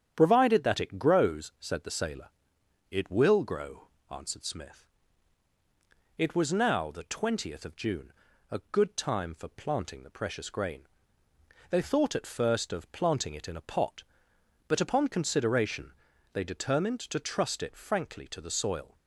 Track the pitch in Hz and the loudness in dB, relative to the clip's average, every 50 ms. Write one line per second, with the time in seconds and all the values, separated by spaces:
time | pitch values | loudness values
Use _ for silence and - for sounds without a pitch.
0 | _ _ _ - 160 165 226 247 262 240 226 202 139 120 104 - - - 101 92 | _ _ _ 6 8 8 8 8 8 6 6 4 4 2 0 0 -2 -6 -6 2
1 | 90 143 180 185 131 90 78 76 76 - _ _ - - - 82 _ - - - | 4 6 6 6 6 4 2 -2 -10 -14 _ _ -6 -6 -6 -6 _ -8 -4 -4
2 | 95 80 71 65 - - _ _ _ _ _ _ _ _ _ _ _ _ 95 95 | -4 -4 -6 -10 -16 -20 _ _ _ _ _ _ _ _ _ _ _ _ -4 -4
3 | 95 - 90 104 135 185 214 202 139 - 90 73 73 71 65 - - _ _ _ | -4 0 2 4 4 6 6 4 2 -2 -6 -8 -8 -10 -12 -18 -20 _ _ _
4 | _ _ 69 69 69 - - 65 - - - 80 71 67 - - _ _ _ _ | _ _ -14 -12 -10 -10 -12 -10 -10 -12 -10 -10 -14 -14 -18 -20 _ _ _ _
5 | _ _ _ _ _ _ _ _ _ _ _ _ _ _ _ _ _ _ _ _ | _ _ _ _ _ _ _ _ _ _ _ _ _ _ _ _ _ _ _ _
6 | _ _ _ - 160 147 - 180 165 135 175 202 233 240 143 92 80 76 73 85 | _ _ _ -2 -2 0 0 0 0 2 2 2 2 2 2 0 -2 -4 -8 -12
7 | 85 _ - - - 226 226 - - 80 73 76 - 85 - - - 110 95 76 | -10 _ -6 -4 -2 -2 -2 -2 -4 -8 -10 -10 -12 -14 -12 -4 -2 -2 -2 -2
8 | 67 67 - _ _ _ _ _ _ _ - 104 _ _ - 202 208 202 _ - | -6 -14 -20 _ _ _ _ _ _ _ -10 -10 _ _ 0 0 0 0 _ -6
9 | - 151 120 98 87 82 82 _ - - _ - - 147 151 120 87 - - 65 | -4 -2 -2 -2 -2 -4 -8 _ -12 -14 _ -10 -4 -2 -2 -2 -2 -6 -12 -16
10 | 65 - _ - 110 98 - - 80 - - 107 101 90 73 65 - _ _ _ | -18 -20 _ -6 -6 -6 -6 -8 -12 -8 -6 -4 -4 -4 -4 -8 -16 _ _ _
11 | _ _ _ _ _ _ _ _ _ _ - - - - - 180 170 - - 294 | _ _ _ _ _ _ _ _ _ _ -20 -20 -6 -2 0 0 0 2 2 2
12 | 302 247 - - - - - - 120 117 117 110 - - 101 85 - _ - - | 2 2 0 -4 -6 -6 -4 0 2 2 2 2 0 -4 -6 -8 -8 _ -6 0
13 | 175 170 156 127 - 80 76 76 - - 85 82 _ - - 175 127 - _ - | 2 2 2 2 -2 -6 -8 -8 -10 -8 -10 -10 _ -4 0 0 0 0 _ -16
14 | - _ _ _ _ _ _ _ _ _ _ _ _ _ 156 - 180 - - 269 | -20 _ _ _ _ _ _ _ _ _ _ _ _ _ 0 0 0 2 2 2
15 | 294 269 - 185 151 - - 151 123 110 120 127 110 - - - - 71 - _ | 2 2 0 0 -2 2 0 2 2 4 4 2 2 0 -2 -10 -12 -16 -20 _
16 | _ _ _ _ _ _ _ 101 95 82 - _ - - 135 151 180 220 247 233 | _ _ _ _ _ _ _ -4 -4 -4 -6 _ -2 0 0 0 0 -2 -4 -6
17 | - - - 151 - - - - 180 - - - - - - - - - 214 196 | -8 -6 -6 -4 -4 -2 -2 0 0 0 -2 -6 -6 -8 -8 -16 -4 -2 -2 -2
18 | 143 - - - 69 - - - 80 85 - - - 107 90 76 65 - _ _ | -2 -6 -12 -16 -14 -12 -14 -12 -8 -6 -4 -2 -2 -2 -2 -2 -6 -12 _ _
19 | _ | _